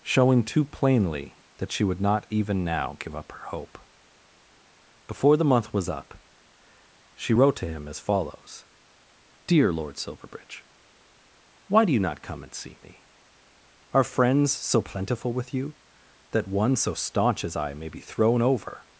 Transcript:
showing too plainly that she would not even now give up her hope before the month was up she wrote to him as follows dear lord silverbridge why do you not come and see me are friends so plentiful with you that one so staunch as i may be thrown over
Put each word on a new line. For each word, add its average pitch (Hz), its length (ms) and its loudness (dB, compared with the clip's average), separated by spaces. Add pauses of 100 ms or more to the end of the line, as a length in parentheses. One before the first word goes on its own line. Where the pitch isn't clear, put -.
showing 127 420 4
too 151 220 2
plainly 95 800 0 (120)
that 101 140 -6
she - 120 -2
would 95 180 0
not 104 280 2
even 101 340 0
now 73 360 -2
give 76 160 -10
up 76 160 -10
her - 160 -16
hope - 300 -10 (1300)
before 143 300 4
the 160 80 0
month 127 280 2
was 92 140 0
up 76 300 -8 (960)
she - 200 -2
wrote 131 260 4
to 87 100 -6
him 76 220 -8
as 73 100 -12
follows - 640 -4 (800)
dear 135 280 4
lord 78 240 -6
silverbridge - 680 -14 (1000)
why 214 180 4
do 175 60 2
you 123 80 4
not 82 240 -2
come 73 220 -10
and 62 100 -20
see - 260 -16
me - 260 -20 (880)
are 135 120 4
friends 139 480 2
so - 280 -2
plentiful 107 540 -4
with 123 220 -6
you 135 220 -6 (560)
that 98 160 -2
one 104 280 2
so 104 160 -2
staunch 107 500 0
as 82 140 -6
i 73 160 -4
may 76 160 -10
be 82 120 -12
thrown 117 420 2
over - 460 -2 (120)